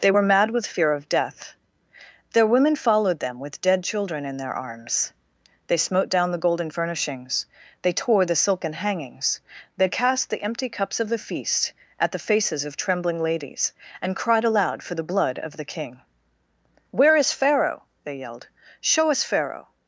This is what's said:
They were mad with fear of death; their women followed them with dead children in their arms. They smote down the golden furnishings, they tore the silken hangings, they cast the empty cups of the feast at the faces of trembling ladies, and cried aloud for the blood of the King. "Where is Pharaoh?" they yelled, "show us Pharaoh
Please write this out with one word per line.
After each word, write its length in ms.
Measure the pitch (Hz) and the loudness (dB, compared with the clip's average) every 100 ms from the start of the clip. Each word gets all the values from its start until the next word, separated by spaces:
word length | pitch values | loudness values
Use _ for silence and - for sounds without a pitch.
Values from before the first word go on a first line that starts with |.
They 160 | 196 | 6
were 80 | 202 | 4
mad 280 | 196 196 214 | 4 4 4
with 140 | 233 | 0
fear 280 | 214 - 156 | -4 0 2
of 160 | 147 - | 2 0
death; 440 | 160 123 - - _ _ _ _ - - _ _ | 0 0 -6 -20 _ _ _ _ -20 -20 _ _
their 160 | 233 214 | 2 6
women 300 | 247 294 302 | 6 4 4
followed 420 | 240 214 208 175 | 2 4 2 0
them 220 | 127 123 | -4 -6
with 200 | 143 - | -10 -2
dead 220 | 185 185 | 2 2
children 420 | 175 214 196 151 | 0 -4 -2 -4
in 120 | 143 135 | -4 -6
their 160 | 131 | -6
arms. 580 | - 127 117 117 - - _ _ _ _ _ - | -6 -6 -10 -6 -4 -4 _ _ _ _ _ -2
They 80 | |
smote 340 | 135 - 185 185 | -2 2 0 2
down 220 | 185 180 | 2 2
the 60 | 175 | 2
golden 340 | 175 170 160 | 0 0 -2
furnishings, 760 | 170 170 165 - 131 127 - - _ - _ | -4 -4 -4 -6 -6 -6 -6 -8 _ -20 _
they 140 | 180 | -2
tore 320 | 175 - 208 180 | -2 2 2 4
the 100 | - | 2
silken 380 | - 185 160 | 0 0 -4
hangings, 640 | 156 202 185 127 127 - - _ - - | -4 -4 -4 -8 -6 -6 -6 _ -20 -20
they 140 | - 185 | 0 0
cast 400 | - 247 262 - | 2 0 0 -4
the 140 | 214 | -4
empty 260 | 214 233 247 | -4 -4 -6
cups 320 | - 202 - | -4 -4 -4
of 80 | 214 | -4
the 160 | 226 | -4
feast 480 | - 165 113 - - _ _ _ | -4 -6 -2 -4 -4 _ _ _
at 140 | 170 | -2
the 140 | 175 - | -2 0
faces 400 | 214 - 147 143 | 0 0 -4 -6
of 100 | - | -6
trembling 460 | - 180 175 165 | -2 0 0 -2
ladies, 500 | 160 165 147 - - _ - - | -2 -2 -6 -6 -6 _ -20 -8
and 120 | 180 | -6
cried 300 | 190 233 226 | -4 0 2
aloud 380 | 226 220 165 - | 2 2 0 -4
for 140 | - 165 | -6 -6
the 120 | 160 | -2
blood 300 | 190 143 127 | 0 0 -2
of 180 | 151 - | -8 -8
the 80 | |
King. 380 | - - 139 123 _ _ _ _ _ _ _ _ _ | -8 -8 -8 -10 _ _ _ _ _ _ _ _ _
"Where 260 | 185 294 311 | 4 6 6
is 160 | 277 | 2
Pharaoh?" 520 | - 277 285 160 - _ _ | 2 2 4 2 -2 _ _
they 140 | 151 139 | -10 -10
yelled, 320 | 127 120 - _ - - | -10 -12 -16 _ -20 -8
"show 320 | - - 320 | 0 2 2
us 100 | 285 | 0
Pharaoh 460 | - 185 143 - - _ | 0 0 -2 -6 -16 _